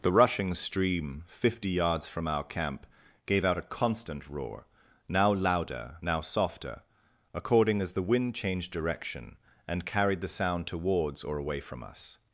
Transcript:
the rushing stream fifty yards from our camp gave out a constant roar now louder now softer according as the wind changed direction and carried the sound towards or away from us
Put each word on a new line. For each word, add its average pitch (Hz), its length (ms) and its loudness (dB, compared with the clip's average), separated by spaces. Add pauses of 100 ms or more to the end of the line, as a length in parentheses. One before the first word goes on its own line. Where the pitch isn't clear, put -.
the 92 80 6
rushing 98 440 6
stream 85 720 -2
fifty - 420 0
yards 85 380 2
from 82 200 -4
our 76 160 0
camp 76 440 -6 (400)
gave 98 180 2
out 90 140 2
a - 20 -6
constant 110 640 -4
roar 67 380 -8 (420)
now 98 240 4
louder 85 680 -2
now 82 220 0
softer 82 640 -4 (500)
according 107 480 4
as 90 100 0
the 95 100 0
wind 120 320 2
changed 92 380 -2
direction 78 640 -4 (320)
and 87 180 -2
carried 101 360 2
the 90 80 -4
sound 90 380 0
towards 85 540 0
or 73 160 -4
away 71 220 -2
from 64 240 -10
us - 360 -14 (140)